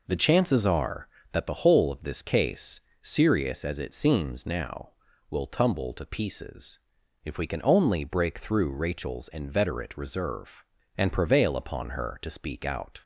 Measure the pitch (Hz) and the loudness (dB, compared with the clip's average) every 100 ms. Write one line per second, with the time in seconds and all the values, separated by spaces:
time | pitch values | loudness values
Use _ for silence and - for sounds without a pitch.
0 | - - - 175 180 131 101 82 65 - | -2 0 6 6 6 4 4 2 0 -6
1 | - _ _ 87 - - 170 156 76 69 | -12 _ _ -4 -2 4 6 6 4 -2
2 | 73 65 - 120 69 50 - - _ _ | -4 -4 0 2 2 -2 -4 -6 _ _
3 | - - 160 92 67 - 71 73 71 - | -2 4 4 4 0 -4 -6 -4 -6 0
4 | 143 120 71 62 - 87 73 - - _ | 2 4 0 -6 -6 -4 -6 -10 -14 _
5 | _ _ _ 76 71 - 123 76 64 - | _ _ _ -6 -6 0 0 2 -6 -8
6 | 67 - 107 - - - - - _ _ | -8 -6 -4 -4 -6 -10 -8 -10 _ _
7 | _ _ - 73 82 80 127 190 151 85 | _ _ -10 -6 -4 -2 4 4 4 2
8 | 73 90 85 - - 110 80 67 85 85 | 0 0 -2 -2 -2 0 0 -2 -4 -4
9 | 71 62 - 78 69 73 95 60 58 - | -6 -6 -8 -8 -2 0 0 -2 -8 -10
10 | 71 92 85 52 50 - _ _ _ - | -6 -4 -4 -6 -12 -20 _ _ _ -2
11 | 95 - 82 143 98 65 - 65 58 65 | 0 0 4 4 4 0 -4 -8 -6 -6
12 | 58 - 80 - 76 62 71 65 50 - | -6 -8 -10 -8 -8 -6 -6 -6 -8 -16